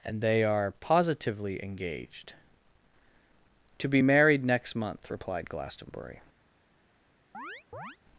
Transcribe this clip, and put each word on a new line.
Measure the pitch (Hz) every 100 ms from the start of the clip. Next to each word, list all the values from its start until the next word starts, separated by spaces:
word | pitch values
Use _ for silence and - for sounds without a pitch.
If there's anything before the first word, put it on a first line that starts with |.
'And | - 110
they | 110 113
are | 107 104 101 -
positively | - 165 170 143 - 104 101 95
engaged?' | 95 95 90 67 62 - - - _ _ _ _ _ _ _ _ _ _ _ _ _ _
'To | 139
be | 135
married | 131 143 151 143
next | 127 123 -
month,' | 117 107 - -
replied | 104 - 90 -
Glastonbury. | 78 69 - - - 64 - - _ _ _ _ _ _ _ _ _ _ - - 523 _ 480 906 - _